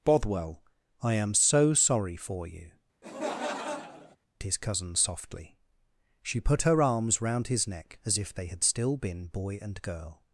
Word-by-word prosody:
"Bothwell, 100 - +1 0.4
I 115 -1 0
am 105 -1 -1
so 150 +7 +7
sorry 105 -12 +4
for 90 -2 -9
you," 85 -1 -17 1.7
his 95 -1 -1
cousin 90 -5 -5
softly. - - -1 0.7
She 120 - -4
put 145 +1 +1
her 165 -1 +5
arms 115 -5 +2
round 115 0 -2
his 120 -3 +1
neck 85 -6 -13
as 110 -2 +3
if 105 -2 -7
they 90 -2 -9
had 90 0 -9
still 125 +8 +3
been 90 -7 -8
boy 100 +3 -8
and 100 -3 -11
girl. 80 -2 -11
105 Hz, 150 wpm, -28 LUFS, 90-120 Hz, 1.7 s, so